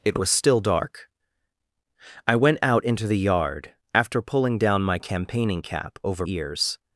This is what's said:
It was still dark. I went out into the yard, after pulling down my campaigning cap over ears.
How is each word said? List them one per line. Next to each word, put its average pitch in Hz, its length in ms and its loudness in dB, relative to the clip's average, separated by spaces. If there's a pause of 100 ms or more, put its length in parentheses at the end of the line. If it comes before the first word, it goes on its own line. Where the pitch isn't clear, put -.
It 104 140 0
was 95 120 -2
still 123 320 4
dark. - 480 -2 (1160)
I 117 80 4
went 143 260 4
out 120 220 2
into 113 220 -2
the 107 120 0
yard, 85 560 -2 (200)
after 120 280 2
pulling 127 360 0
down 101 240 2
my 92 160 0
campaigning 92 640 -4
cap 80 420 -10
over 92 220 -4
ears. 78 520 -4 (180)